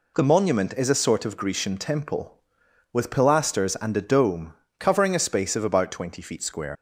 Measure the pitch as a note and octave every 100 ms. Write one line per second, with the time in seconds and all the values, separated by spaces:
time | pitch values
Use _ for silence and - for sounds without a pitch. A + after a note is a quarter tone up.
0 | _ - C3+ E3+ G3 A2+ F#2+ - B2+ C#3
1 | - G#2+ A2+ G2 G2+ F#2+ G#2 F#2+ - D3+
2 | D3 - - _ _ _ _ _ _ A#2+
3 | - C#3 C3 D#3 D3 - F#2+ - A2 G#2
4 | F2+ C#3 A#2+ E2+ D#2+ - _ _ - F#3+
5 | G3 F3 - G#2 F#2+ A2+ G#2 F#2 F#2 -
6 | F2+ - - E2+ - - D2 C#2+